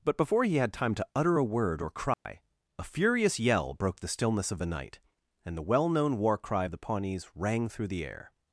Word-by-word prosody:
But 150 -1 +1
before 215 - +3
he 205 -10 +2
had 130 -4 +2
time 120 -4 0
to 105 - -3
utter 160 +3 +4
a 140 - +4
word 110 -8 -1
or - - -5
cry, - - -4 0.4
a - - -9
furious 210 - +3
yell 120 0 +2
broke 95 -1 -3
the - - -8
stillness 110 -5 0
of - - -6
the 90 - -3
night, 80 -6 -7 0.4
and 85 -1 -8
the 80 - -6
well 125 - +3
known 150 -6 +2
war 110 +1 +3
cry 100 -2 -2
of 90 -1 -3
the 85 - -9
Pawnees 95 -4 -4
rang 110 +6 -1
through 105 -2 -6
the 90 -5 -4
air. - - -13
110 Hz, 230 wpm, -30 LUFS, 95-150 Hz, 0.4 s, utter